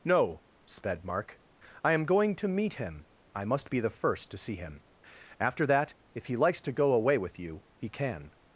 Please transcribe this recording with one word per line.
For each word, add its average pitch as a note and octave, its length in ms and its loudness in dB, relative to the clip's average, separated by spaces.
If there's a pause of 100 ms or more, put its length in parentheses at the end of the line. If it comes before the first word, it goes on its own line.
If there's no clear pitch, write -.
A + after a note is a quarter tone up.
'No,' C#3 380 2 (240)
sped F2 400 -6
Mark; F#2 340 -6 (440)
'I D3+ 100 2
am D#3+ 120 0
going G3+ 320 2
to G#3 100 -2
meet G3 260 -2
him. D#2+ 320 -10 (300)
I G2+ 100 -6
must C3 240 -2
be B2+ 100 0
the G#2+ 120 0
first - 400 -4
to - 80 -10
see A2 160 -6
him. D#2+ 280 -12 (560)
After B2+ 280 0
that, C#3 260 4 (220)
if A#2 100 -8
he B2 100 -2
likes D#3+ 260 2
to C#3+ 100 -4
go C#3 220 4
away B2 260 4
with - 180 -6
you, E2+ 280 -10 (120)
he B2 120 -8
can.' E2+ 440 -6 (220)